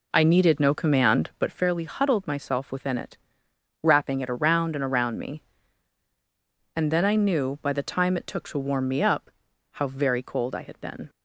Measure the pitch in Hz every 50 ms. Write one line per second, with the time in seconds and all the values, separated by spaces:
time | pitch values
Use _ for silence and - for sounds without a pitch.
0 | _ _ - 160 160 160 170 180 175 175 151 - 151 139 147 - - 156 147 131
1 | 127 110 113 139 160 - _ _ - - - - 180 180 175 170 165 151 - -
2 | 277 285 247 202 - - 143 139 - - 135 127 135 - - 131 - 135 127 120
3 | - _ - _ _ _ _ _ _ _ _ _ _ _ _ _ - 160 147 147
4 | - - 135 135 135 131 123 - 151 156 165 165 165 165 151 143 139 131 131 123
5 | 123 120 113 92 - - 151 156 _ _ _ _ _ _ _ _ _ _ _ _
6 | _ _ _ _ _ _ _ _ _ _ _ _ _ _ _ 165 156 151 156 165
7 | 185 202 214 214 202 202 185 147 131 131 139 - - 143 135 143 139 - - 185
8 | 180 180 185 170 - - - 160 - - - 143 135 139 139 135 131 131 131 139
9 | 190 214 156 - _ - _ _ _ _ _ _ _ _ _ - 147 131 135 135
10 | 143 135 123 123 127 - - 135 120 131 - 90 - - - _ - - - -
11 | 160 147 _ _